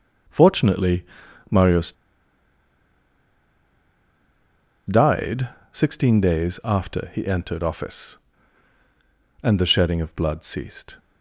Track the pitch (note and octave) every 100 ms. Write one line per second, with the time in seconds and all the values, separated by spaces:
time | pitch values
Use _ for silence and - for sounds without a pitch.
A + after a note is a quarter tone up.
0 | _ _ _ - F3 - G#2+ F#2 F#2 F2
1 | - - - - - G2+ F#2 E2+ E2 -
2 | _ _ _ _ _ _ _ _ _ _
3 | _ _ _ _ _ _ _ _ _ _
4 | _ _ _ _ _ _ _ _ - G2+
5 | D3 - - A#2+ B2+ - _ - D3+ -
6 | C3 A2 F#2 D#2+ E2+ - - G2+ - -
7 | - - - F#2 - E2 E2 D#2+ - -
8 | - - _ _ _ _ _ _ _ _
9 | _ _ _ _ C3 G2+ F2+ - E2+ E2+
10 | D#2+ - D#2+ D#2 - D#2 A#1 - - -
11 | _ _